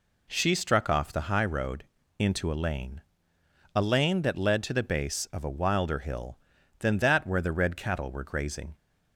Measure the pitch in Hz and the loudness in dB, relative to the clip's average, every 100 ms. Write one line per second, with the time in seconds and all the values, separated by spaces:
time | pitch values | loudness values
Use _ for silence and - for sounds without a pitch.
0 | _ _ _ - 165 175 - 110 - 76 | _ _ _ 0 2 0 2 2 4 0
1 | 73 - 76 101 107 73 65 67 - _ | 0 -4 0 0 0 -2 -4 -6 -12 _
2 | _ - 101 95 87 76 82 71 64 69 | _ -2 0 2 -2 0 -2 -2 -8 -12
3 | _ _ _ _ _ _ _ 107 104 127 | _ _ _ _ _ _ _ 0 2 4
4 | 151 185 135 - 98 107 - 123 - 80 | 4 2 0 2 2 2 0 -2 0 -2
5 | 71 - - 80 76 71 90 101 85 71 | -2 -4 -6 -6 -6 -2 0 2 2 -2
6 | 73 60 60 - _ _ _ _ 113 104 | -4 -6 -8 -14 _ _ _ _ 0 2
7 | 123 156 92 92 85 82 90 87 - 87 | 4 2 2 0 0 2 0 0 -4 -4
8 | 67 67 69 76 73 - 76 73 _ _ | -4 -8 -6 -4 -4 -6 -12 -14 _ _
9 | _ | _